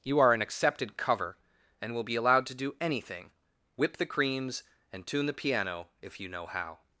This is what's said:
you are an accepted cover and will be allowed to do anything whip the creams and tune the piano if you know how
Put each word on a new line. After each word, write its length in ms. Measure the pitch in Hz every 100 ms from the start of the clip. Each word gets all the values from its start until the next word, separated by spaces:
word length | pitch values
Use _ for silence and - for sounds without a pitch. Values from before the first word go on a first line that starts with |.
you 160 | 131 143
are 140 | 127
an 80 | 117
accepted 560 | 104 - 151 - 117 -
cover 400 | - 113 87 - _ _ _ _
and 120 | 110
will 100 | 117
be 120 | 113
allowed 300 | 117 120 131 131
to 80 |
do 200 | 127 135 -
anything 520 | 165 123 - 87 - _ _ _ _
whip 220 | - 160 -
the 80 |
creams 580 | 170 - 135 131 131 120 - _ _
and 160 | 95 92
tune 180 | 143
the 80 | 143
piano 540 | 147 143 117 95 87 87 _
if 180 | 95 -
you 80 | 95
know 180 | 90
how 340 | 85 92 82 80 _ _